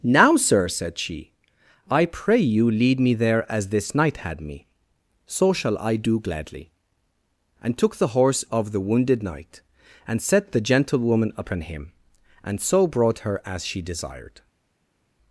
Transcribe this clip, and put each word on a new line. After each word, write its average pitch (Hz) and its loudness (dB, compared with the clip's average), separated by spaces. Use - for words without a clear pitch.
Now 170 6
sir, 104 2
said 87 -8
she, 76 -10
I 156 2
pray 208 0
you 117 4
lead 123 2
me 127 4
there 113 0
as 104 -4
this 101 -2
knight 147 0
had 78 -10
me. 73 -12
So 185 0
shall 110 -2
I 113 -2
do 113 0
gladly: 78 -10
and 120 -2
took 214 2
the 139 0
horse 131 4
of 110 -2
the 104 -2
wounded 120 2
knight, 85 -12
and 113 -2
set - 0
the 120 2
gentlewoman 117 2
upon 90 -6
him, 78 -12
and 101 -6
so 190 2
brought 117 0
her 101 -6
as 92 -8
she 92 -8
desired. 67 -12